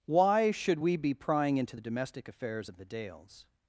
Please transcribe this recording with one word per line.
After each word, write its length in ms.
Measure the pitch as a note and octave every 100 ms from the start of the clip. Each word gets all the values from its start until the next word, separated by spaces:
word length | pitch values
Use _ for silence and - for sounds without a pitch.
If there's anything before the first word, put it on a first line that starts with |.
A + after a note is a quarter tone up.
"Why 460 | - D#3+ F#3+ G#3+ A3
should 280 | G#3 - D#3+
we 200 | E3 F3
be 160 | D3
prying 440 | C3 - D3+ C#3+ C3+
into 200 | B2
the 60 | A#2
domestic 480 | A2+ A#2 C3 C3+ C3
affairs 400 | - A#2+ A2 G#2
of 100 | F2+
the 80 |
Dales?" 640 | F#2+ A2+ G#2 D#2+ G2+ - - _